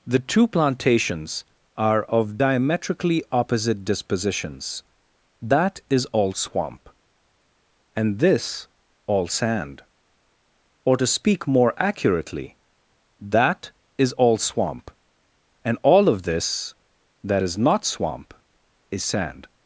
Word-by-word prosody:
The 130 +2 +2
two 220 - +3
plantations 125 - 0 0.3
are 110 -1 +2
of 110 -2 -1
diametrically 160 - +1
opposite 115 -4 0
dispositions 95 -7 -4 0.6
that 150 +12 +1
is 130 -2 +2
all 100 -3 0
swamp, - - -5 1.1
and 110 -2 -1
this - - +1 0.4
all 95 -4 +1
sand; 105 - -3 1.0
or 130 0 +4
to 130 -1 0
speak 170 - +1
more 125 -4 +4
accurately, 185 - -2 0.6
that 100 0 +1 0.3
is 130 -2 +2
all 120 -3 +4
swamp, - - -3 0.7
and 115 +1 -1
all 190 0 +7
of 95 -5 +1
this 85 -1 -2 0.5
that 100 -1 0
is 90 -2 -3
not - - +3
swamp, - - -4 0.6
is - - -4
sand. - - -4
115 Hz, 105 wpm, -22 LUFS, 100-135 Hz, 1.1 s, all